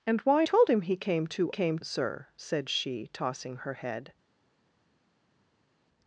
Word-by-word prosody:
"And 225 Hz, 0 st, +3 dB
why 290 Hz, +4 st, +5 dB
told 415 Hz, +9 st, +6 dB
him 215 Hz, -, +5 dB
he 185 Hz, +1 st, -1 dB
came 170 Hz, -5 st, -1 dB
too 165 Hz, +1 st, -1 dB
came, 165 Hz, -5 st, -1 dB
sir," -, -, -4 dB
said 145 Hz, -4 st, -4 dB
she, 130 Hz, -2 st, -2 dB
tossing 130 Hz, -2 st, -6 dB
her 135 Hz, 0 st, -8 dB
head. -, -, -8 dB
165 Hz, 140 wpm, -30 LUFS, 140-220 Hz, -, told